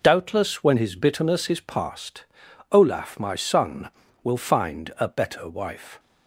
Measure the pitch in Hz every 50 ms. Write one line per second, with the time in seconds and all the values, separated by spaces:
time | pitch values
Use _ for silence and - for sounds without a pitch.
0 | - 156 160 185 180 - - 214 202 - - - - 147 135 117 113 101 92 90
1 | - 147 147 - 160 160 175 170 - - 170 165 _ - - 110 85 73 - -
2 | - - _ - - _ _ _ - - - - - _ - 202 196 127 92 -
3 | - - - - 107 101 92 85 - - - 170 120 80 67 71 - - _ _
4 | _ _ _ _ _ 120 123 123 - - 160 123 95 80 73 78 80 - - -
5 | 113 107 _ - 107 - - - - 85 82 98 98 87 - - - - - -
6 | _ _ _ _ _